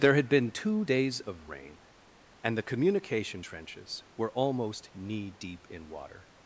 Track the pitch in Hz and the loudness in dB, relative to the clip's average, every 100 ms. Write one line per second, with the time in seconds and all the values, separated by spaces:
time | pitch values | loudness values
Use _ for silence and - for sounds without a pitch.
0 | 139 143 127 143 120 - 214 214 190 131 | 8 6 6 4 4 0 0 0 2 2
1 | 135 123 - 85 76 69 69 76 - - | 2 -2 -8 -10 -12 -14 -14 -20 -20 -20
2 | - - - - 113 113 - 123 170 202 | -20 -20 -20 -4 -2 -2 -2 2 2 2
3 | - 113 101 95 87 82 80 - - - | 0 -2 -2 -8 -10 -12 -14 -16 -12 -12
4 | - - 113 123 135 127 107 107 - 98 | -12 -4 -2 2 0 2 -2 -6 -12 -10
5 | 98 107 98 90 92 87 - 87 78 78 | -6 -6 -6 -10 -12 -12 -14 -14 -12 -12
6 | 71 - - - | -12 -16 -20 -20